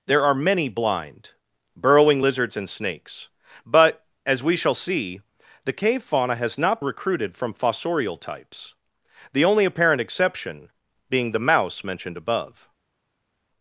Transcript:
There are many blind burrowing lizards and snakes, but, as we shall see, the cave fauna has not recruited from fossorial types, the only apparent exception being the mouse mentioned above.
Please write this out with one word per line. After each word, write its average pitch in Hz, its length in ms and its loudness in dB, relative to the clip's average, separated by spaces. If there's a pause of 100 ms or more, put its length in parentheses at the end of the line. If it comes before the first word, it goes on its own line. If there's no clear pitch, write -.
There 151 180 2
are 143 100 4
many 165 340 0
blind 95 600 -4 (480)
burrowing 143 440 6
lizards 127 380 0
and 98 120 -6
snakes, - 600 -10 (380)
but, 156 360 4 (220)
as 131 180 0
we 170 140 0
shall 139 180 0
see, 101 460 -6 (440)
the 131 80 -4
cave 220 300 -2
fauna 127 320 0
has 117 220 -4
not 180 240 0
recruited 135 560 -4
from 117 160 -4
fossorial 120 680 -2
types, - 540 -16 (580)
the 139 120 2
only 208 200 4
apparent 165 360 2
exception 85 680 -4 (400)
being 123 220 0
the 110 80 -2
mouse 117 460 0
mentioned 90 320 -8
above. 87 500 -4 (960)